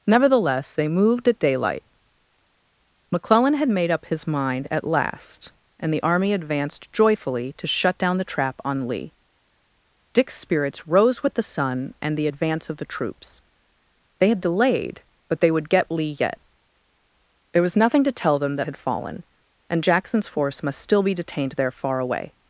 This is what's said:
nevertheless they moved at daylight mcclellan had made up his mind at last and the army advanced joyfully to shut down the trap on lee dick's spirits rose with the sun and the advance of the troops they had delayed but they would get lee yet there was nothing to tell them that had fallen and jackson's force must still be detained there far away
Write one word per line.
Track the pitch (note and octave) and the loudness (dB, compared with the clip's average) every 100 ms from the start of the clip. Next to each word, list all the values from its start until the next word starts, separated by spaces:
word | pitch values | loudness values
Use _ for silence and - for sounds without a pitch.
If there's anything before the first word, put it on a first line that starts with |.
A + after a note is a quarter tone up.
| - | 4
nevertheless | A#3 C4+ C4 E3 C3 - | 4 6 4 2 -2 -4
they | - D3+ | -4 0
moved | F3 G#3+ B3 B3 | 2 2 2 0
at | A3+ | 2
daylight | D3 C3 G#2+ C#2 _ _ _ _ _ _ _ _ _ _ _ _ _ | 0 0 -2 -4 _ _ _ _ _ _ _ _ _ _ _ _ _
mcclellan | F3 - A3 C4 | -6 4 4 4
had | D4 D4 | 2 0
made | G3 E3+ | 0 0
up | E3 | -2
his | - D#3+ - | -2 -4 -2
mind | D3 C3+ B2+ C3+ | -2 -2 -2 -4
at | D3+ | -4
last | - D#3 - - - - - _ _ _ | 0 0 -2 -8 -20 -18 -18 _ _ _
and | D#3+ | -4
the | D#3 | -2
army | E3 F3 G3 | 0 0 0
advanced | G3+ D3+ D3 C#3+ - - | -2 -4 -4 -4 -8 -10
joyfully | - A3 G#3+ - B2 B2+ - | 2 2 2 -2 -4 -6 -6
to | D#3 | -4
shut | - F#3 - | 0 0 0
down | F#3 F#3 | -2 -2
the | |
trap | F#3 - C3+ - | -4 -2 -4 -4
on | C#3 C3+ B2 | -6 -4 -4
lee | G#2+ D#3 _ _ _ _ _ _ _ _ _ _ | -6 -8 _ _ _ _ _ _ _ _ _ _
dick's | - C4 - | 0 0 -6
spirits | - D#3 C#3+ - E3 | -4 -2 -2 -6 0
rose | F3+ A3+ B3+ | 4 4 2
with | C#4 | -2
the | - | -2
sun | G#3+ - C3+ B2+ C3+ - | -6 -4 -2 -2 -6 -6
and | D3+ D3+ | -4 -2
the | D3+ | -2
advance | C#3+ D#3+ D#3+ - | -2 -2 -2 -6
of | D3+ | -10
the | - | -10
troops | - A2+ - - - _ _ _ _ _ _ _ _ | -6 -6 -8 -20 -20 _ _ _ _ _ _ _ _
they | F#3+ | 2
had | A3 | 4
delayed | F3 F3 B3+ E3+ D2+ - _ _ _ | 0 2 2 2 -4 -12 _ _ _
but | E3 | 2
they | E3 | 4
would | D#3+ D3+ | 2 2
get | F#3 - | 2 2
lee | E3 D#3 C#3+ | -4 -4 -2
yet | A#2 - _ _ _ _ _ _ _ _ _ _ _ | -4 -4 _ _ _ _ _ _ _ _ _ _ _
there | F3 | 0
was | F3 G#3 | 0 2
nothing | A3+ C#4+ | 4 4
to | C#4 | 0
tell | - E3 C#3+ | 0 0 2
them | C#3+ C#3+ | 0 -2
that | |
had | C#3 C#3 | -6 -6
fallen | - A2 - - - _ _ _ _ | -4 -4 -6 -12 -16 _ _ _ _
and | E3+ | -2
jackson's | E3+ F3 - A3 - | 2 2 0 -4 -2
force | - C#3 - | -2 -4 -2
must | C#3+ - | -6 -6
still | - G3+ | 0 2
be | G3 | 2
detained | F3 E3 - C3+ | -2 -6 -4 -4
there | C3 C3 | -2 -4
far | - C3+ C3 | -4 -4 -4
away | B2+ G2 - _ | -2 -4 -6 _